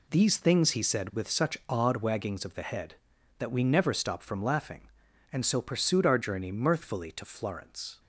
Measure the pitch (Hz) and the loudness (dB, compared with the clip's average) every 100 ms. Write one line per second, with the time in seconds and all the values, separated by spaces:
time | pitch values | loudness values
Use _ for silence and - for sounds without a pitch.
0 | _ 160 214 - 165 180 156 113 107 110 | _ 4 4 4 4 6 4 2 -2 -2
1 | 98 110 104 - 156 - - 120 120 123 | -2 -6 -4 -2 -2 -2 -4 0 2 2
2 | 110 110 104 98 92 - - 101 80 - | 0 -2 -2 -6 -8 -8 -8 -8 -10 -16
3 | _ _ _ _ 117 123 127 156 175 107 | _ _ _ _ -4 0 4 4 2 -2
4 | - 87 - 101 107 147 - - - _ | -4 -6 -6 -4 -2 -2 -4 -18 -18 _
5 | _ _ _ 135 120 131 - 123 - 185 | _ _ _ -4 -2 -2 -4 -4 2 4
6 | 185 127 113 95 92 104 139 165 - 98 | 4 2 0 -4 -4 -2 0 0 -2 -6
7 | 82 - - - 104 87 - - - - | -6 -12 -16 -8 -6 -6 -14 -14 -14 -14